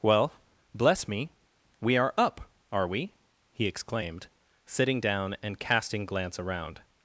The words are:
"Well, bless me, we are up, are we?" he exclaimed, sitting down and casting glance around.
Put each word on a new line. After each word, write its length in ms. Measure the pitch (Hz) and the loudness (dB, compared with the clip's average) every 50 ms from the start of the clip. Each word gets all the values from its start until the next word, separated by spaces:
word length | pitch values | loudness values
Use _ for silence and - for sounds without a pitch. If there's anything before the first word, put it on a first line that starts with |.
"Well, 300 | - 107 107 107 123 160 - - _ _ _ _ _ _ - | 6 6 6 6 4 2 -2 -14 _ _ _ _ _ _ -4
bless 340 | 110 117 147 185 - - | 4 4 4 4 4 -2
me, 240 | - - 104 139 165 _ _ _ _ _ _ _ _ _ _ | -4 -4 -4 -4 -6 _ _ _ _ _ _ _ _ _ _
we 160 | 110 117 127 | 0 2 4
are 160 | 123 127 131 - | 4 2 2 2
up, 260 | - 233 - - - - _ _ _ _ _ | 2 2 2 0 -6 -20 _ _ _ _ _
are 160 | 107 98 92 | 0 0 0
we?" 280 | 87 92 113 170 208 _ _ _ _ _ _ _ _ | 0 -2 -4 -4 -6 _ _ _ _ _ _ _ _
he 160 | _ - 110 | _ -2 -2
exclaimed, 600 | 98 - - - - 117 113 90 85 82 80 - - _ _ _ _ _ _ _ | -2 -2 -6 -8 -6 -6 -6 -6 -6 -10 -12 -16 -18 _ _ _ _ _ _ _
sitting 340 | - - - 131 127 131 123 | -8 0 0 2 2 2 0
down 360 | 107 104 101 98 98 95 98 - | 0 0 0 0 -2 -4 -6 -6
and 160 | - 107 98 - | -8 -8 -8 -8
casting 460 | - - 123 117 - - - 104 101 | -2 2 2 2 2 0 -6 -6 -4
glance 340 | 92 98 95 92 90 - - | -4 -4 -4 -4 -4 -6 -8
around. 440 | 90 92 92 87 80 78 80 - - _ _ _ | -6 -6 -6 -6 -8 -10 -12 -16 -20 _ _ _